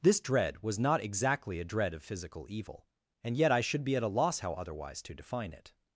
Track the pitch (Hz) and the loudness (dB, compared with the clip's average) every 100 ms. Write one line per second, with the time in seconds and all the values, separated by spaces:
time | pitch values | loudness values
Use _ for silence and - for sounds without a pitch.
0 | 170 208 - 127 85 - 110 101 135 156 | 6 6 2 2 2 0 -4 0 2 2
1 | 104 98 131 139 - 87 85 107 98 80 | -2 0 0 0 -2 -6 -4 0 0 -2
2 | - 98 87 82 71 107 95 - _ _ | -8 -10 -8 -12 -10 -10 -10 -16 _ _
3 | _ _ 120 123 156 123 123 147 131 131 | _ _ -6 2 4 4 2 -2 0 0
4 | 113 101 165 - 95 87 90 76 71 73 | 2 2 2 0 -6 -6 -8 -8 -10 -12
5 | - 73 - 123 107 - - _ _ | -12 -14 -8 -6 -6 -12 -20 _ _